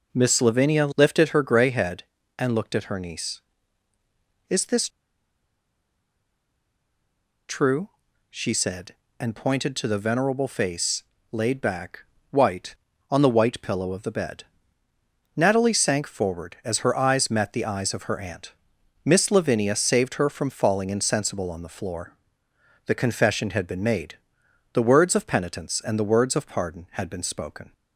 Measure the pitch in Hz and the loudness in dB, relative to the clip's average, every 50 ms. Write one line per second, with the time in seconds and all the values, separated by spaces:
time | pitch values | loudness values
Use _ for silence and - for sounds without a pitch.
0 | _ _ _ 127 123 123 - - 127 117 110 127 135 147 156 151 147 143 139 - | _ _ _ 2 2 4 4 4 4 4 4 4 2 4 4 2 0 0 6 6
1 | 143 147 - - 160 147 - 151 135 - 120 113 123 135 117 123 95 87 90 - | 6 6 6 4 2 4 4 0 2 4 4 4 4 4 2 -2 -2 -2 -4 -10
2 | - _ _ _ _ _ _ - 127 127 117 110 107 _ - 110 - - 104 95 | -16 _ _ _ _ _ _ -4 -2 0 0 0 -2 _ -4 -4 -4 -4 -8 -6
3 | 90 87 80 - - - - - _ _ _ _ _ _ _ _ _ _ _ _ | -6 -8 -10 -10 -10 -10 -10 -12 _ _ _ _ _ _ _ _ _ _ _ _
4 | _ _ _ _ _ _ _ _ _ _ 185 190 - - 247 233 - - _ _ | _ _ _ _ _ _ _ _ _ _ -2 -2 -2 -2 -2 -2 -2 -4 _ _
5 | _ _ _ _ _ _ _ _ _ _ _ _ _ _ _ _ _ _ _ _ | _ _ _ _ _ _ _ _ _ _ _ _ _ _ _ _ _ _ _ _
6 | _ _ _ _ _ _ _ _ _ _ _ _ _ _ _ _ _ _ _ _ | _ _ _ _ _ _ _ _ _ _ _ _ _ _ _ _ _ _ _ _
7 | _ _ _ _ _ _ _ _ _ - - - 151 131 131 147 196 - _ _ | _ _ _ _ _ _ _ _ _ -14 -4 0 0 0 2 0 -4 -10 _ _
8 | _ _ _ _ _ _ - - - 120 110 - - 104 90 87 90 - - _ | _ _ _ _ _ _ -14 -6 -4 -4 -2 -2 -2 -4 -6 -8 -14 -18 -20 _
9 | _ _ _ _ 127 117 107 - - 135 135 131 - 147 131 - - 113 107 101 | _ _ _ _ -8 -6 -6 -4 -2 -2 -2 0 -2 -6 -6 -4 -4 -4 -4 -2
10 | 101 110 117 127 135 139 131 135 135 127 - - 107 92 85 85 - - - - | -2 -2 -2 0 -2 -2 -2 -4 -6 -6 -2 -4 -4 -4 -4 -6 -6 -6 -6 -6
11 | _ _ _ _ _ _ - 110 110 120 135 135 - 113 92 87 87 - - - | _ _ _ _ _ _ -6 -2 -2 -2 -2 -2 -2 -4 -4 -4 -10 -14 -18 -20
12 | - _ _ _ _ _ - 139 131 104 90 92 - - - _ _ _ _ _ | -20 _ _ _ _ _ 2 4 4 4 2 -4 -12 -16 -20 _ _ _ _ _
13 | _ _ 139 139 147 131 117 113 110 123 - - - - 101 92 92 92 95 92 | _ _ 2 4 4 6 6 6 4 4 0 -4 -6 -6 -4 -4 -4 -6 -6 -6
14 | - 117 107 110 90 80 76 - - _ _ _ _ _ _ _ _ _ _ _ | -8 -8 -6 -6 -8 -8 -10 -16 -20 _ _ _ _ _ _ _ _ _ _ _
15 | _ _ _ _ _ _ _ 147 160 196 214 233 233 233 208 - - - 139 143 | _ _ _ _ _ _ _ 2 4 4 4 4 2 2 2 2 2 2 0 0
16 | 147 - - - 113 95 90 87 82 87 - - _ 123 107 - - 123 123 139 | -2 -6 -4 -2 -2 -2 -2 -6 -10 -14 -16 -10 _ -6 -6 0 0 0 0 2
17 | 131 131 135 135 - - 110 110 104 - - 120 - 107 101 98 98 - - 98 | 2 2 2 0 0 0 0 0 -2 -2 -4 -6 -4 -4 -4 -4 -4 -4 -6 -6
18 | - - 110 - 95 87 82 - - - _ _ _ _ _ _ _ _ _ _ | -6 -6 -6 -6 -6 -12 -12 -14 -18 -20 _ _ _ _ _ _ _ _ _ _
19 | _ 131 160 196 - - 208 196 165 147 120 107 104 101 104 - - - 135 123 | _ 4 4 4 4 4 2 2 4 4 0 2 2 -2 -2 -2 0 2 2 2
20 | 131 127 - - 147 147 - - 151 135 - - - 107 98 98 95 95 101 101 | 2 0 -2 -2 -2 -2 -2 -4 -6 -6 -2 0 0 2 2 0 -2 -4 -4 -4
21 | - - - 110 98 - - 98 92 90 82 82 85 85 - - - 95 85 85 | -2 -2 -2 -2 -2 -4 -6 -6 -6 -6 -8 -10 -12 -14 -12 -10 -8 -8 -8 -8
22 | 87 - _ _ _ _ _ _ _ _ _ _ _ _ _ _ _ - 117 - | -10 -14 _ _ _ _ _ _ _ _ _ _ _ _ _ _ _ -4 -2 0
23 | - 120 110 - 120 107 - - 113 101 - 107 90 87 95 90 101 117 113 90 | 0 -2 2 2 2 2 2 0 -6 -4 -4 -4 -4 -4 -6 -2 -2 0 0 -2
24 | 76 - - _ _ _ _ _ _ _ _ _ _ _ _ 123 117 117 131 147 | -4 -10 -18 _ _ _ _ _ _ _ _ _ _ _ _ 0 4 6 6 6
25 | 180 175 - 214 - - - 107 90 85 - 95 82 78 - - - 123 110 107 | 6 4 0 -4 -2 0 -2 -2 -2 -2 -10 -12 -10 -8 -8 -8 -4 -4 -2 -2
26 | 107 101 110 113 127 131 - 151 - - - 110 90 85 87 87 87 _ - - | 0 2 4 2 2 2 -2 -6 -6 -4 -6 -4 -4 -4 -8 -14 -18 _ -8 -8
27 | 98 87 98 90 82 - - - 78 73 _ - - - _ _ _ _ _ | -8 -8 -8 -10 -10 -8 -8 -8 -10 -10 _ -16 -20 -20 _ _ _ _ _